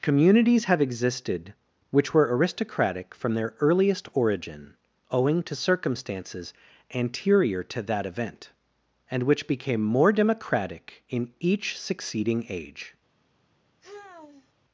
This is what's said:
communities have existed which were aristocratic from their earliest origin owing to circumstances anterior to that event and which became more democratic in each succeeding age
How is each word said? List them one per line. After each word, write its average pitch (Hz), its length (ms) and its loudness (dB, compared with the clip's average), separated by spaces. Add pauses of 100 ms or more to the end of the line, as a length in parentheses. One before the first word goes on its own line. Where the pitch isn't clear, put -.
communities 214 640 4
have 175 160 4
existed 117 720 -2 (380)
which 139 200 2
were 139 240 4
aristocratic 123 760 -2
from 117 220 -2
their 113 240 -2
earliest 185 540 2
origin 82 600 -2 (380)
owing 143 320 2
to - 100 -10
circumstances 113 1000 -4 (420)
anterior 123 680 0
to - 180 -8
that 101 240 -4
event 98 440 -8 (600)
and 127 120 -2
which 139 220 2
became 123 380 -2
more 131 300 4
democratic 196 960 -2
in 123 200 -4 (100)
each 190 380 -2
succeeding 113 720 -4
age 80 460 -12 (1800)